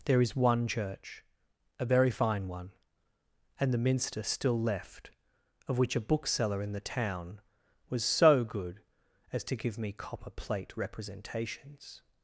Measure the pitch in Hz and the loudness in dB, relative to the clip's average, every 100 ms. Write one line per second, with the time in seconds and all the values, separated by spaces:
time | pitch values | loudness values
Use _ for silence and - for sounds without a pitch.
0 | - 127 120 135 123 120 117 117 98 98 | 4 4 4 4 4 4 0 -2 -4 -6
1 | - - _ _ _ _ _ - 120 127 | -14 -18 _ _ _ _ _ -6 2 6
2 | 131 - 113 104 95 90 92 _ _ _ | 4 4 0 2 -4 -8 -10 _ _ _
3 | _ _ _ _ _ - 135 120 123 131 | _ _ _ _ _ -2 0 2 2 0
4 | - - 104 - 135 117 113 95 - - | -2 -6 -6 -2 0 2 0 -2 -6 -18
5 | - _ _ _ _ _ - 123 123 123 | -20 _ _ _ _ _ -4 0 2 0
6 | 110 151 - - 110 101 101 101 - - | 0 0 0 -2 0 0 -4 -6 -6 -4
7 | 107 92 85 101 _ _ _ _ _ 123 | -2 -4 -8 -14 _ _ _ _ _ -4
8 | - - 160 139 113 107 90 98 _ _ | -2 6 8 8 2 -4 -6 -10 _ _
9 | _ _ _ 127 - 123 120 107 107 101 | _ _ _ -6 -4 -4 -4 -4 -8 -8
10 | - - - - - 101 - - 98 - | -10 -10 -10 -10 -4 -4 -4 -6 -6 -6
11 | 104 98 - 113 113 - 139 147 - - | -10 -12 -8 -6 -6 -8 -14 -18 -18 -20
12 | _ _ | _ _